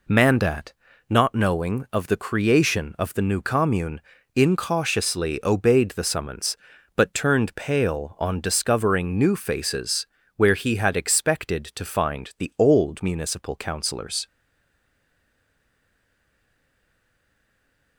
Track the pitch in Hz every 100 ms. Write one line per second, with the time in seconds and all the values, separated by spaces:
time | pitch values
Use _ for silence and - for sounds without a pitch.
0 | - 107 131 127 95 73 - _ _ _
1 | _ 110 127 110 101 85 87 113 - 107
2 | 87 101 - 110 104 139 151 101 76 -
3 | 92 - 98 98 - 131 156 101 82 78
4 | _ _ _ - 139 185 - 170 151 -
5 | - 90 82 76 98 104 117 131 110 -
6 | 87 82 71 64 - - - - _ -
7 | 208 - 143 135 110 - - 143 104 76
8 | 73 - 90 92 92 - - 117 107 95
9 | 87 92 156 196 - 71 - 69 62 -
10 | - _ _ - 104 95 127 107 104 87
11 | - - - 160 - 80 73 - 92 -
12 | 78 71 65 - 87 - 120 143 76 87
13 | 95 85 80 - - 69 - 78 - 64
14 | 50 - - _ _ _ _ _ _ _
15 | _ _ _ _ _ _ _ _ _ _
16 | _ _ _ _ _ _ _ _ _ _
17 | _ _ _ _ _ _ _ _ _